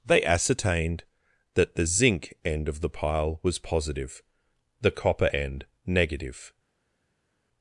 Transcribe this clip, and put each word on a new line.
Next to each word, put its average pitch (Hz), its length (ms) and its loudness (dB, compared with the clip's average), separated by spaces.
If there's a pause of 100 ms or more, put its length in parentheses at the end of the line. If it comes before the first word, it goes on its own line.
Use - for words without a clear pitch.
They 87 180 4
ascertained 85 800 0 (500)
that - 220 2
the 85 100 2
zinc 87 540 2 (100)
end 78 240 -2
of 76 120 -6
the 80 80 -2
pile 78 540 -2
was 90 160 0
positive 73 640 -6 (580)
the 101 100 4
copper 90 420 2
end 67 340 -4 (200)
negative. 78 680 -2 (1080)